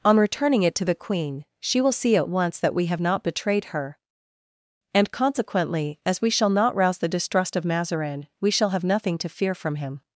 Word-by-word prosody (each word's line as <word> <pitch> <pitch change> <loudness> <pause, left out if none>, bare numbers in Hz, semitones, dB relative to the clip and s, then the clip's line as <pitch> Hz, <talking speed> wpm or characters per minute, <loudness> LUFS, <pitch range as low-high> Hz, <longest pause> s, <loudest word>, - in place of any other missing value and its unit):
On 210 +1 +7
returning 235 +2 +3
it 170 -1 +3
to 190 - -1
the 175 -1 +1
queen, 150 -8 -5
she 255 - +1
will 270 +1 +4
see 235 -2 +2
at 170 -8 +2
once 175 -1 -1
that - - +1
we 175 -1 0
have 175 0 -2
not 180 +3 0
betrayed 205 +4 -1
her; 145 -3 -7 1.0
and 200 0 +4
consequently, 180 - -1
as 185 +2 0
we 230 - +3
shall 215 -2 +3
not 210 +5 +3
rouse 185 -1 +2
the 170 - -1
distrust 185 +2 -1
of 180 - -1
Mazarin, 165 -4 -3
we 200 - +2
shall 210 0 +3
have 190 -1 -2
nothing 190 -2 0
to 175 - -4
fear 190 +3 -2
from 160 -4 -5
him. 140 -1 -8
185 Hz, 210 wpm, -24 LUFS, 165-205 Hz, 1.0 s, On